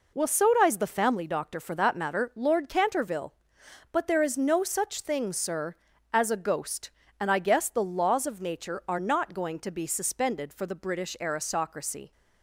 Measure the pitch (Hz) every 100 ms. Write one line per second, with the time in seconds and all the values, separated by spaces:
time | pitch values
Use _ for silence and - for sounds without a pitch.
0 | _ - 302 - 415 466 370 202 202 -
1 | 220 220 160 156 151 160 - 165 214 -
2 | 156 175 240 - 262 330 277 359 415 381
3 | 196 156 135 _ _ _ - - _ 330
4 | 339 320 302 269 269 339 381 - 415 -
5 | - 285 220 180 - 165 156 - _ _
6 | _ 226 226 214 180 156 156 - - _
7 | _ _ 202 196 180 262 - 240 190 180
8 | 175 254 269 196 185 165 - 170 - 175
9 | 190 302 - 170 175 160 196 170 160 -
10 | 190 - 254 180 143 - 185 180 185 175
11 | 185 - 170 151 - 170 160 151 - 139
12 | 135 _ _ _